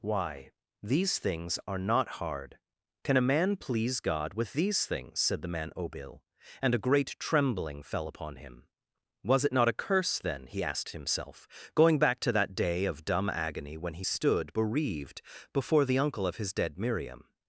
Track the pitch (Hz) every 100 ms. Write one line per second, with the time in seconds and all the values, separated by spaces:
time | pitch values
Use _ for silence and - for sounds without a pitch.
0 | 101 104 85 71 67 _ _ _ 104 147
1 | 190 - 101 82 85 - - 95 95 120
2 | - - 85 71 67 - _ _ _ _
3 | - 135 123 147 190 202 - 117 117 127
4 | 98 78 76 95 117 135 196 202 - 80
5 | 64 - - 90 85 85 78 - 85 76
6 | 67 65 _ _ - - 131 117 127 143
7 | 139 - - 151 139 95 80 71 - 90
8 | 80 - 76 64 67 62 _ _ _ _
9 | _ _ 101 131 139 131 117 110 - 190
10 | 180 - 90 69 67 98 82 71 - 80
11 | 71 - 65 - - - - - 165 151
12 | 139 127 - 104 101 95 92 87 95 76
13 | 78 92 101 82 80 78 71 78 85 82
14 | 95 - 147 95 78 110 110 127 143 76
15 | 71 - - - - 139 - 156 131 131
16 | 147 113 92 - 101 - 85 78 117 101
17 | 65 62 - _